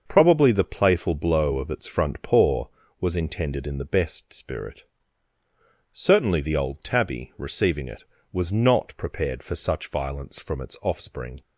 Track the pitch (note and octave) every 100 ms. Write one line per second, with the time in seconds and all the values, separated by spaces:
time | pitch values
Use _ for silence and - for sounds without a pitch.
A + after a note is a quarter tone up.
0 | _ - E3 D#3 C#3 G2 F2+ - G2 F2
1 | - D2+ E2 D#2+ D2 C2+ C#2 D2 - -
2 | D2+ - - A#2+ E2 B1+ A1+ _ _ _
3 | F2+ F2 D#2+ - D2+ C2+ D2 C#2 C#2 G2
4 | E2 - _ - - B1 G#1 - _ _
5 | _ _ _ _ _ _ _ _ _ -
6 | - G3+ B2 E2 C#2+ D2+ C#2 C#2+ - B2
7 | G2 B1 B1+ - C#2+ - F#2+ C#2+ C2 G#1+
8 | _ _ _ F2+ F2 G#2 B2 B2 - -
9 | - - D2 B1 - - - D#2 - C#2+
10 | C#2 C#2 C2+ - - C#2+ C2 - G2+ -
11 | - C2 B1 B1+ _